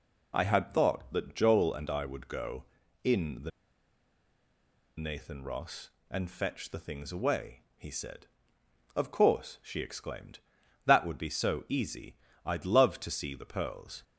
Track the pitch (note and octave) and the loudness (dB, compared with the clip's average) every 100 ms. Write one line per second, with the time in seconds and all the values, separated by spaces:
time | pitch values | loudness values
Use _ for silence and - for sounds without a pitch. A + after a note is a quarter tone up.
0 | _ _ _ - F#2+ G2+ F#2+ D#3+ A#2+ - | _ _ _ 0 4 2 2 4 4 2
1 | - F2 - - A2+ A2 E2 - D2+ D2 | -2 -4 -4 2 6 6 4 0 -2 -4
2 | C#2 C2+ - C2+ A1+ B1+ - _ _ _ | -4 -8 -8 -6 -6 -8 -12 _ _ _
3 | C3 A2+ D#2 B1 D2+ _ _ _ _ _ | 0 0 0 -4 -10 _ _ _ _ _
4 | _ _ _ _ _ _ _ _ _ - | _ _ _ _ _ _ _ _ _ -8
5 | D#2 D2 - C#2+ C2+ B1+ E2 - - _ | -6 -6 -8 -10 -6 -6 -6 -12 -16 _
6 | _ F#2 F2+ - G2 - - - - C#2+ | _ -4 -4 -4 -4 -4 -10 -10 -8 -10
7 | D2 F2 B2+ G#2 A1 A1+ _ _ D#2 - | -8 -2 0 0 -4 -16 _ _ -10 -10
8 | - - - _ _ _ _ _ _ - | -10 -14 -20 _ _ _ _ _ _ -4
9 | C#3 - G3 D#2+ - - - - C2+ - | -2 4 6 6 -4 -18 -8 -6 -6 -8
10 | - A#1 G1+ G1+ _ _ _ _ - C#3 | -8 -10 -12 -20 _ _ _ _ 6 6
11 | E2+ D2+ D#2+ - G#2+ D2+ - C#3 G2 A#1+ | 6 -4 -4 0 0 0 -2 -2 -2 -6
12 | G#1 - _ _ - F2 F#2 A#2+ B2 - | -14 -20 _ _ -4 -2 6 8 8 4
13 | - - D2 C2 B1 - D2 G1+ - - | -8 -6 -6 -8 -8 -4 -4 -6 -14 -16
14 | _ | _